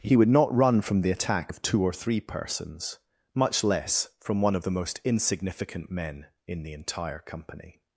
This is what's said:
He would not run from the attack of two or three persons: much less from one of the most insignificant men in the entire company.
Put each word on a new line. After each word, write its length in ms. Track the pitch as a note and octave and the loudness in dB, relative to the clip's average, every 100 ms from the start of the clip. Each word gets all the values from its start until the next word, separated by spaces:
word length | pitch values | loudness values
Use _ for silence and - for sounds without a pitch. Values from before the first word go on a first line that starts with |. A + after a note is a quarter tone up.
He 140 | - B2+ | 6 6
would 120 | A2+ | 8
not 240 | C#3+ D3 | 6 4
run 280 | B2 C3 A2+ | 4 6 4
from 200 | - G2 | 2 2
the 100 | F#2 | 2
attack 420 | F2+ - G2 - | 0 0 -2 -4
of 140 | - | -8
two 200 | - A2 | 0 2
or 120 | F#2 | 2
three 260 | E2+ - A2+ | -2 -2 -2
persons: 800 | - E2+ - - D#2 D#2+ - - _ _ _ | -4 -10 -8 -8 -10 -10 -12 -12 _ _ _
much 300 | C3 C3 - | -2 0 2
less 460 | G#2+ F2+ - - - _ | 2 0 0 -4 -4 _
from 220 | - G#2 | -2 2
one 120 | G2+ | 2
of 120 | F#2+ | 2
the 80 | F#2 | -2
most 280 | F2+ F2 - | -2 -4 -4
insignificant 840 | C3 A2+ - F2+ F#2+ - G#2+ F2+ - | -2 0 0 -2 -4 -6 -8 -8 -8
men 340 | F2+ D#2+ C#2+ D2 _ - | -6 -6 -10 -18 _ -10
in 160 | F2 | -10
the 100 | D#2 | -8
entire 460 | D2+ - - E2 D2 | -10 -10 -8 -8 -8
company. 640 | - E2 - D2 E2 _ _ | -12 -14 -12 -16 -18 _ _